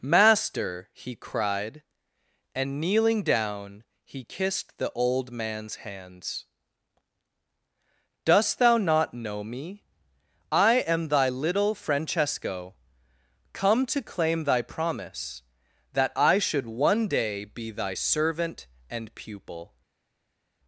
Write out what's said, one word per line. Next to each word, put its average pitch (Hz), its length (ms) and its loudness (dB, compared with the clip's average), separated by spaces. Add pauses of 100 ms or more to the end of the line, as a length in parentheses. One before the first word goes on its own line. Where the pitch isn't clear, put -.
'Master!' 135 880 2
he - 220 -10
cried, 107 680 -2 (720)
and 139 260 -2
kneeling 220 400 2
down 107 640 -2 (200)
he 135 200 -10
kissed - 560 -6
the 127 140 0
old 123 380 0
man's 110 440 -6 (120)
hands. 92 580 -10 (1800)
'Dost 185 320 4
thou 240 200 6
not 160 360 2
know 107 300 -4
me? 139 400 -8 (680)
I 196 220 6 (120)
am 165 220 0
thy 135 200 4
little 175 460 0
Francesco, 139 1000 -2 (760)
come 226 340 2
to - 140 -2
claim 165 440 -2
thy 131 180 2
promise 120 800 -6 (520)
that 131 200 2
I 156 240 4
should 147 280 0
one 160 420 2
day 110 360 0
be 113 280 -8
thy 98 240 -4
servant 156 720 -2 (240)
and 113 240 -6
pupil. 87 640 -12 (920)